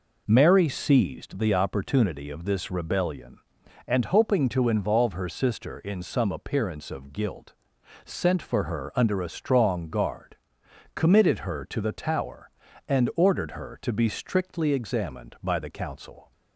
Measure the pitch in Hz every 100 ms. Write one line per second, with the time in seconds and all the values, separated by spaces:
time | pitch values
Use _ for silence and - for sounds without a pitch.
0 | _ _ - 113 156 196 160 - - 139
1 | 85 64 - 95 110 92 98 104 - 135
2 | 101 73 71 76 87 98 - 90 82 98
3 | 87 71 62 - _ _ - - - 127
4 | 113 202 220 190 131 135 120 110 98 110
5 | 120 85 90 - 127 117 87 67 95 95
6 | 85 131 110 - - 143 101 76 - 69
7 | 69 76 104 87 - _ _ _ _ -
8 | - - 175 185 - 110 80 80 69 -
9 | 113 98 87 - - 127 107 90 82 104
10 | 87 60 - - _ _ _ - - -
11 | 160 202 185 107 80 76 92 117 104 -
12 | - 156 62 - - _ - - - 135
13 | 120 - 190 139 80 - 69 - - 107
14 | 113 - - 185 - - 156 139 113 120
15 | 87 65 58 - 92 87 73 - 80 -
16 | - 60 - _ _